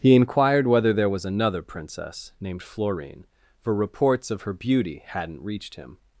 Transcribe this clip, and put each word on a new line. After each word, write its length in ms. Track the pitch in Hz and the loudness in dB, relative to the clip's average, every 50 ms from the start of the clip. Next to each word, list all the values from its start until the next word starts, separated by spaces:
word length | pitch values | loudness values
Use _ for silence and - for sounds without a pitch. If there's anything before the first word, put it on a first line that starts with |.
He 140 | - 131 131 | 8 8 8
inquired 500 | 127 123 123 - 143 135 135 139 143 135 | 8 6 4 2 2 2 4 4 2 4
whether 280 | 123 120 117 110 113 107 | 4 4 4 4 4 2
there 180 | 104 104 101 | 2 2 0
was 140 | 98 92 85 | 0 -2 -4
another 360 | 95 95 104 113 110 90 85 | -4 -2 0 0 0 -2 -4
princess, 680 | 78 - - 82 78 78 - - 80 76 - - - - _ _ | -10 -10 -14 -14 -14 -12 -12 -12 -12 -12 -12 -16 -18 -20 _ _
named 220 | 98 95 90 90 - | -10 -10 -10 -10 -12
Florine, 640 | - - 110 107 104 98 82 71 69 71 73 - _ _ _ _ _ _ _ | -14 -6 -4 -4 -4 -4 -6 -8 -12 -16 -20 -20 _ _ _ _ _ _ _
for 140 | _ 117 107 | _ -2 0
reports 560 | 101 104 98 - - 143 135 131 127 - - | 0 -2 -4 0 2 2 2 2 0 -2 -8
of 100 | 113 98 | -8 -6
her 120 | - 104 98 | -6 -10 -10
beauty 500 | 90 - 120 131 131 104 85 71 71 - | -6 -2 0 0 0 0 -2 -8 -12 -16
hadn't 380 | - - 95 85 82 80 64 73 | -10 -8 -8 -8 -8 -12 -12 -10
reached 320 | 104 104 101 - - - | -8 -8 -8 -10 -14 -16
him. 240 | - 69 64 82 _ _ _ _ _ | -18 -18 -18 -20 _ _ _ _ _